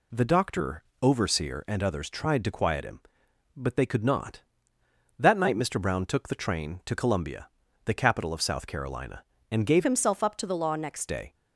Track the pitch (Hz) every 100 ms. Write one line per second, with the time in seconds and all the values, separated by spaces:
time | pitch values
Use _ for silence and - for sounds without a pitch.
0 | _ 113 120 175 196 - 67 76 _ _
1 | 127 127 95 - 73 65 - 104 98 73
2 | - - 160 143 101 - 90 73 - -
3 | _ _ _ _ _ - 127 - 131 117
4 | 113 135 - - _ _ _ _ _ _
5 | _ - 151 214 180 113 123 113 95 92
6 | 92 - - - - 85 76 90 - 117
7 | 123 98 73 52 - _ _ _ - 110
8 | 123 110 82 80 - 67 - 78 67 64
9 | 64 50 _ _ _ 113 104 165 254 254
10 | 226 196 214 - 190 175 160 156 151 -
11 | - 60 52 _ _